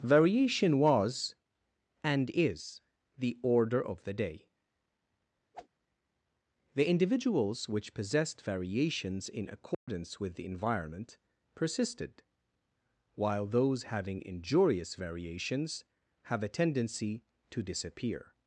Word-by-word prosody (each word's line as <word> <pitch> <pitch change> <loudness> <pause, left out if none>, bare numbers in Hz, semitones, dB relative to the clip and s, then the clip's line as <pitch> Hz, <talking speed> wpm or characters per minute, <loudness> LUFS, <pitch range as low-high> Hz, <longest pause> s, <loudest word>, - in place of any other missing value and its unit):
Variation 175 - +6
was, 130 -5 +4 0.7
and 140 -4 +2
is, 145 - 0 0.4
the 125 -2 -2
order 120 0 +4
of - - -8
the 100 - -6
day. - - -5 2.2
The 145 +3 +3
individuals 185 - +2
which 105 0 -4
possessed 150 +10 0
variations 95 - -2
in - - -7
accordance 85 -1 -8
with 95 -4 -5
the - - -10
environment 95 0 -4 0.3
persisted, 225 +9 -3 0.9
while 105 0 0
those 125 +4 +2
having 100 -3 -5
injurious 90 - +2
variations 90 - -5 0.4
have 115 -3 -3
a 105 - -2
tendency 115 -7 -1 0.3
to - - -4
disappear. - - -5
120 Hz, 95 wpm, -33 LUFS, 100-150 Hz, 2.2 s, Variation